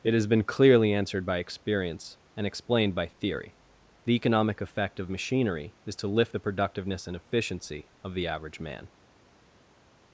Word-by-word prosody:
It 115 Hz, -, +3 dB
has 110 Hz, -2 st, +4 dB
been 110 Hz, 0 st, +4 dB
clearly 120 Hz, -3 st, +7 dB
answered 100 Hz, -2 st, -2 dB
by 95 Hz, -1 st, +1 dB
experience 90 Hz, -1 st, -4 dB, 0.2 s
and 105 Hz, -2 st, -3 dB
explained 105 Hz, -1 st, +1 dB
by -, -, -1 dB
theory: -, -, -6 dB, 0.5 s
the 120 Hz, -, +4 dB
economic 110 Hz, -3 st, +2 dB
effect 100 Hz, -2 st, -4 dB
of 95 Hz, -1 st, -6 dB
machinery 95 Hz, -, -1 dB
is -, -, -8 dB
to -, -, -4 dB
lift 115 Hz, +4 st, +2 dB
the -, -, -4 dB
productiveness 100 Hz, -1 st, -3 dB
and 90 Hz, 0 st, -8 dB
efficiency 90 Hz, -5 st, -4 dB
of 95 Hz, -, -10 dB
the 90 Hz, -1 st, -2 dB
average 80 Hz, -2 st, -7 dB
man. -, -, -10 dB
100 Hz, 160 wpm, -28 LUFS, 90-110 Hz, 0.5 s, clearly